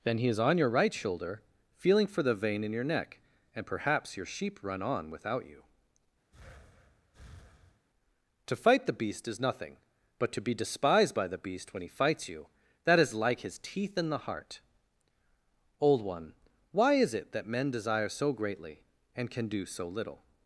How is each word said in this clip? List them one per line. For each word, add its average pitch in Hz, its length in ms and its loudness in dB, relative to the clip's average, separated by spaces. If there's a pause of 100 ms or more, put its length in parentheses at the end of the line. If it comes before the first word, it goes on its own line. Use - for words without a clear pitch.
'Then 117 140 2
he 120 100 2
is 110 120 2
on 139 180 4
your 147 120 4
right 151 240 2
shoulder 90 480 -4 (340)
feeling 202 300 4
for 196 160 -2
the 127 140 4
vein 104 280 0
in 107 80 -2
your 117 120 -2
neck, 139 360 -2 (360)
and 107 100 -8
perhaps - 500 -2
your 92 100 -8
sheep - 380 -8
run 95 200 -4
on 101 260 -4
without 104 380 -6
you. 73 160 -20 (2750)
To 127 100 -2
fight 247 300 4
The 139 60 0
Beast 110 360 -4
is 107 100 -6
nothing, 113 380 -4 (420)
but - 140 0
to - 80 -4
be 120 140 -2
despised 143 600 2
by 98 140 0
The 90 80 -6
Beast 92 380 -10
when 92 80 -6
he 87 60 -10
fights 139 420 0
you 78 160 -12 (380)
that 170 140 6
is 123 160 4
like 113 260 0
his - 220 -8
teeth 196 360 -6
in 165 100 -2
the 143 180 -4
heart! - 360 -10 (1160)
Old 143 200 6
One, 85 320 -6 (400)
why 247 220 4
is 240 180 4
it 104 200 -6
that 101 140 -4
men 123 240 0
desire 110 380 0
so 147 240 -2
greatly, 101 520 -6 (300)
and - 160 -6
can 113 180 -4
do 101 180 -2
so 90 200 -8
little? 90 360 -8 (240)